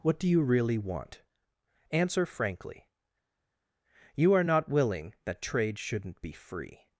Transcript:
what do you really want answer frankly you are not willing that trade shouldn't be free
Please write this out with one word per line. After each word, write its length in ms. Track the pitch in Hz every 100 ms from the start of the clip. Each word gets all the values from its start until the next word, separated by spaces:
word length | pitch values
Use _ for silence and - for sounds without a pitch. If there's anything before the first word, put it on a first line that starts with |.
what 180 | 156 156
do 80 | 180
you 140 | 170
really 360 | 139 123 117 113
want 440 | 98 85 - - _ _ _ _ _ _ _
answer 340 | 160 180 -
frankly 640 | 175 - 107 92 - - _ _ _ _ _ _ _ _ _ _ _ _ - -
you 160 | 170
are 120 | 196
not 260 | 170 160 156
willing 460 | 143 123 87 82 _
that 180 | - 90
trade 380 | - 131 110 107
shouldn't 420 | - 110 98 -
be 120 | 82
free 540 | - - 90 62 - _